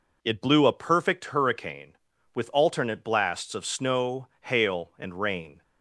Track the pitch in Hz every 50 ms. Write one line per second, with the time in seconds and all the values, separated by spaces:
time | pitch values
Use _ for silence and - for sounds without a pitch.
0 | _ _ _ _ _ 117 113 104 - 131 147 151 143 139 - - - - 165 175
1 | 160 196 180 - - - 131 143 135 123 110 - - 82 71 71 69 69 _ _
2 | _ _ _ _ _ _ _ 123 113 - - 143 151 170 - 160 127 117 110 92
3 | _ 113 110 107 101 90 85 - - - - 104 - - - - 131 131 127 127
4 | 127 127 127 131 127 _ _ _ _ - 131 120 110 98 92 87 85 _ _ _
5 | - 95 87 90 104 104 95 87 82 76 71 80 _ _ _ _